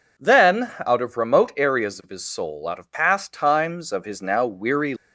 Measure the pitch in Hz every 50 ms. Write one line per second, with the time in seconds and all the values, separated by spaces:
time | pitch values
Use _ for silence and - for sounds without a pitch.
0 | _ _ _ _ 135 175 254 269 196 180 185 226 247 - - - - - 123 120
1 | 123 120 - 120 113 113 131 170 233 247 - 139 139 143 135 123 107 101 101 98
2 | - _ 98 90 - - - - 90 78 76 73 76 82 87 85 87 _ - -
3 | 156 175 196 196 196 - - - 156 147 147 156 160 165 170 175 160 - 101 95
4 | 85 104 104 95 98 95 98 117 127 120 98 92 101 120 139 143 151 143 131 -
5 | _ _